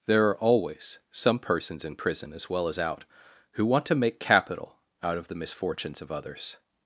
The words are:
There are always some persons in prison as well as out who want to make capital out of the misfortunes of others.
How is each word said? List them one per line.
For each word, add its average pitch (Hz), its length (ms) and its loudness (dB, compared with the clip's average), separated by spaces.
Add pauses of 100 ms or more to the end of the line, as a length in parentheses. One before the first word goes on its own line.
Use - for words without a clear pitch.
There 110 240 6
are 98 80 0
always 107 600 0 (120)
some - 280 2
persons 82 460 -2
in 76 100 -8
prison 80 380 -4
as 82 160 -12
well 90 180 -2
as 80 120 -4
out 80 240 -4 (500)
who 107 120 2
want 131 220 2
to 170 80 2
make 120 240 0
capital - 560 2 (280)
out 85 140 0
of 85 100 -8
the - 80 -10
misfortunes 80 680 -6
of - 100 -12
others. - 460 -8 (280)